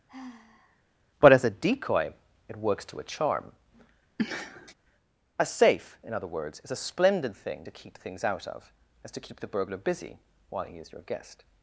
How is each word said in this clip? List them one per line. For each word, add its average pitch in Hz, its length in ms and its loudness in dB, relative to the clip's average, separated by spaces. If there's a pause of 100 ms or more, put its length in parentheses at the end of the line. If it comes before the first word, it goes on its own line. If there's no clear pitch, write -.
(1200)
But 143 120 12
as 127 120 8
a 117 60 4
decoy 101 640 0 (340)
it 107 80 -14
works 107 300 -2
to - 140 -10
a 73 40 -10
charm. 110 480 -4 (1900)
A 160 60 2
safe, - 580 2
in 113 100 -10
other 95 140 -6
words, 78 360 -6
is - 80 -12
a 127 40 -4
splendid 180 600 0
thing 82 300 -10
to 98 80 -14
keep - 260 -20
things 92 260 -10
out 101 240 -2
of, - 260 -14 (300)
as - 80 -16
to - 100 -10
keep - 200 -18
the 113 60 -10
burglar 98 300 -4
busy - 420 -6 (300)
while 95 160 -6
he 85 120 -14
is 80 160 -16
your 76 100 -16
guest. - 400 -10 (200)